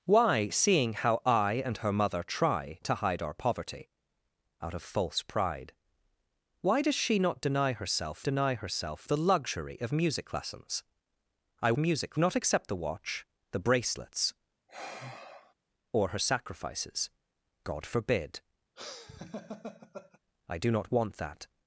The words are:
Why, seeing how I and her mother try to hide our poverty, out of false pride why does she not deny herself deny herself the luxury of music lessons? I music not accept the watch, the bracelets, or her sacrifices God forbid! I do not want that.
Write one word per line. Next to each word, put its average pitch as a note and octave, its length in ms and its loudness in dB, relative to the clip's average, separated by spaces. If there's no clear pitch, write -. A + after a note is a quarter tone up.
Why, F3+ 440 6
seeing C3 440 4
how A#2 320 2
I A2+ 400 4
and A#2+ 120 -2
her G#2 160 0
mother G2+ 300 2
try D#2+ 600 0
to B2+ 120 0
hide F#2 260 0
our D2+ 120 -4
poverty, - 560 -4
out E2 120 -6
of F2 100 -8
false - 400 -2
pride D#2+ 500 -2
why A3+ 220 2
does D4 100 2
she - 240 2
not F#3 240 2
deny C#3 320 2
herself F2 500 -4
deny C#3 320 2
herself F2 500 -6
the D3 120 0
luxury C3+ 640 0
of A#2 100 -4
music D#3 420 -2
lessons? - 520 -8
I A#2 160 2
music D3+ 420 0
not F3+ 200 2
accept - 320 0
the G2 80 -2
watch, - 480 -6
the - 80 -2
bracelets, - 760 0
or G2+ 160 2
her G2+ 100 -4
sacrifices - 920 -4
God D2+ 200 -4
forbid! G#2+ 560 -2
I F2 100 -6
do A#2 140 2
not A2 180 0
want A2+ 280 0
that. D2+ 280 -10